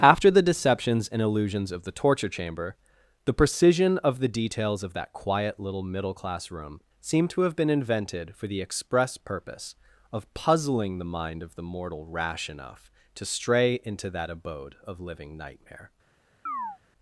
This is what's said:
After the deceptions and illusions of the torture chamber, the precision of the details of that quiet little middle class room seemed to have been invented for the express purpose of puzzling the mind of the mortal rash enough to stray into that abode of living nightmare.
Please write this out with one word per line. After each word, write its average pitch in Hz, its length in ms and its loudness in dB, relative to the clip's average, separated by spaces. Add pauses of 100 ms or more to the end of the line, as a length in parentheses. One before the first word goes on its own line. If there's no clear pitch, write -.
After 165 300 10
the 190 100 8
deceptions 123 680 2
and 113 120 -2
illusions 104 500 0
of 87 120 -8
the 95 80 -8
torture 135 380 2
chamber, 85 460 -8 (500)
the 123 100 0
precision 175 640 6
of 131 180 2
the 127 100 0
details 107 540 -2
of 92 120 -8
that - 200 -8
quiet 104 480 -4
little 98 240 -4
middle 95 300 -4
class 90 400 -8
room 76 300 -12 (200)
seemed 165 300 2
to 185 100 0
have 175 140 2
been 156 140 2
invented 110 680 -2
for - 160 -8
the 98 120 -4
express - 560 0
purpose - 600 -10 (340)
of - 240 -8
puzzling 131 640 2
the 90 60 -6
mind 82 400 -6
of 80 100 -18
the 87 80 -10
mortal 87 440 -8
rash 82 420 -4
enough 69 420 -16 (240)
to 101 100 -10
stray 123 600 2
into 101 260 -8
that 85 200 -6
abode 78 440 -10 (100)
of 90 140 -12
living 78 380 -12
nightmare. - 560 -18 (1080)